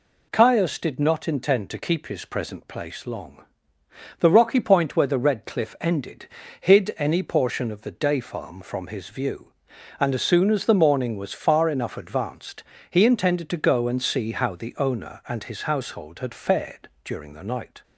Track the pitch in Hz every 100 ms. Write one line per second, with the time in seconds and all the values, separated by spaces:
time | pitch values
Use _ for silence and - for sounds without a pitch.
0 | _ _ _ - 247 240 180 - 165 127
1 | 147 160 - 143 - 127 98 104 - 170
2 | - 95 - 104 87 98 - 98 82 -
3 | 123 110 82 69 - _ _ _ _ -
4 | - - 170 196 233 262 - 185 160 -
5 | 139 135 135 117 - - 110 - 170 165
6 | - - - - - - - 202 196 -
7 | 147 170 185 156 127 - 120 107 107 90
8 | 143 143 - 85 73 90 - 98 90 104
9 | 90 - 135 - - _ _ - - -
10 | 139 131 - 175 196 208 - 202 156 139
11 | 123 104 98 - - 156 165 139 117 -
12 | 90 127 104 65 - - - - - 175
13 | 226 247 185 175 160 165 165 123 120 127
14 | - 131 113 107 120 90 110 - 135 120
15 | - - - 120 - 107 - 147 - -
16 | 78 87 123 - - 180 78 - - _
17 | - 92 76 76 95 123 90 - _